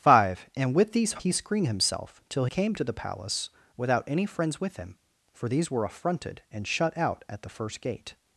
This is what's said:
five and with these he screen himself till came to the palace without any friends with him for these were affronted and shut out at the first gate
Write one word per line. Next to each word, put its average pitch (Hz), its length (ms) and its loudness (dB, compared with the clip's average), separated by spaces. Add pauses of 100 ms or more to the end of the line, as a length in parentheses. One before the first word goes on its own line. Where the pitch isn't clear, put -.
five 104 540 6
and 131 180 0
with 208 200 4
these 226 280 0
he 185 120 0
screen 208 360 -2
himself - 640 -2
till 131 160 0
came 190 300 0
to - 80 -2
the 120 100 -2
palace - 560 -6 (280)
without 123 300 2
any 175 200 0
friends 160 340 -2
with - 160 -6
him 92 220 -12 (340)
for - 160 -6
these 156 220 0
were 117 140 0
affronted 101 640 -6
and 104 160 -8
shut - 320 -2
out 131 320 -2
at 104 100 -10
the - 80 -14
first - 320 -8
gate - 320 -8 (240)